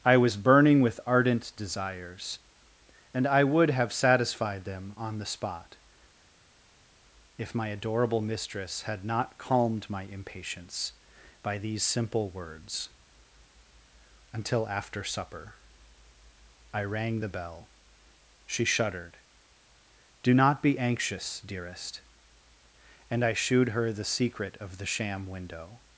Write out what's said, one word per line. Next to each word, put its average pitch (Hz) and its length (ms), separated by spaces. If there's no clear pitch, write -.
I 127 140
was 123 180
burning 139 460
with 117 240
ardent 123 500
desires, 95 840
and 127 140
I 139 160
would 151 260
have 127 240
satisfied 113 720
them 95 320
on 110 220
the 101 80
spot, 90 500
if - 180
my 110 140
adorable 110 540
mistress 107 640
had 101 180
not 117 320
calmed 113 540
my 98 160
impatience 95 880
by 104 160
these 107 240
simple 110 480
words: 82 580
"Until 113 360
after 101 360
supper." 90 500
I 104 80
rang 110 380
the 107 100
bell; 85 400
she - 180
shuddered. 92 520
"Do 123 100
not 135 300
be 143 160
anxious, 120 680
dearest." 92 560
And 120 120
I 113 120
shewed 127 340
her 113 240
the 101 100
secret 110 560
of 92 200
the 98 80
sham 98 400
window. 90 540